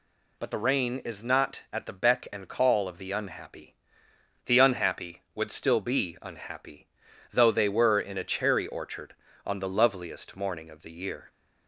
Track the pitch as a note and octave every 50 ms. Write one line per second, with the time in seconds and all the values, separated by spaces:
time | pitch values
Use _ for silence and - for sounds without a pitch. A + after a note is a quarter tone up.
0 | _ _ _ _ _ _ _ _ A#2+ - - G#2+ G#2 B2+ C#3 C#3 B2+ A#2+ B2 C3
1 | - A#2+ A2 G2 A2+ A#2+ C3 C3+ C#3 - - - - _ - A2 - - G2+ F#2
2 | - A#2+ B2 - - - - G2+ F#2+ - - - C3 C3 A#2 G#2 G2 F#2 E2+ F2
3 | F#2+ F#2 F#2+ G#2+ G#2+ F#2 - - D#2 - - - D2 - _ _ _ _ _ _
4 | _ _ _ _ _ _ _ _ _ - A#2+ A#2+ C3 C3+ B2 G#2 G#2 F#2+ F#2 -
5 | F#2 F2 E2 - _ _ _ G#2+ G#2+ G#2 - - - C#3 B2 A2+ F#2 A#2 C3 C3+
6 | G2+ E2+ F2 - - G2 E2 - - - E2 D2+ - D#2+ D2+ C#2+ - _ _ _
7 | _ - - - - _ - B2 A#2+ A2+ G#2+ A2 G#2+ G2+ G2 A2+ A#2+ A2+ G#2+ G2+
8 | - - G2 F#2+ F#2 - - - C3 C#3 C3 A2+ F#2 - B1+ E2 D#2 - - E2
9 | D2+ - - _ _ - - - _ - G2+ G2 F#2+ F#2+ F#2+ G2+ A2+ A#2 G2+ F#2
10 | F2 E2 D2+ C#2+ - - - F#2+ G2 G2 F2+ E2 D#2+ D#2+ D#2 D#2 - E2+ E2 E2+
11 | F#2 F#2+ E2 D2 - - _ _ _ _ _ _ _